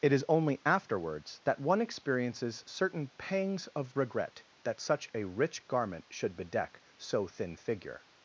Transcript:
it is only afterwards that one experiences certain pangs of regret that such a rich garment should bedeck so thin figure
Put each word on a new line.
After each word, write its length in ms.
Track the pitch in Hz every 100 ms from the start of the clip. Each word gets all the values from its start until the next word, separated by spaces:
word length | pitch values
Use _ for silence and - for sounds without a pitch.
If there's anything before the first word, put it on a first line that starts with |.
it 100 | 147
is 140 | 135 139
only 340 | 160 156 135
afterwards 760 | 147 160 - 101 82 78 - -
that 160 | - -
one 220 | 135 202
experiences 800 | 233 - - 127 123 113 120 110 -
certain 440 | - 185 170 139 -
pangs 500 | - 196 190 196 -
of 300 | 151 127 135
regret 460 | 127 113 85 - - -
that 160 | - -
such 300 | - 151 -
a 100 | 113
rich 420 | 98 95 160 - -
garment 380 | 123 110 82 -
should 260 | - 110 90
bedeck 460 | 87 113 80 - - -
so 300 | - 120 92
thin 280 | - 92 82
figure 500 | - 104 71 60 - -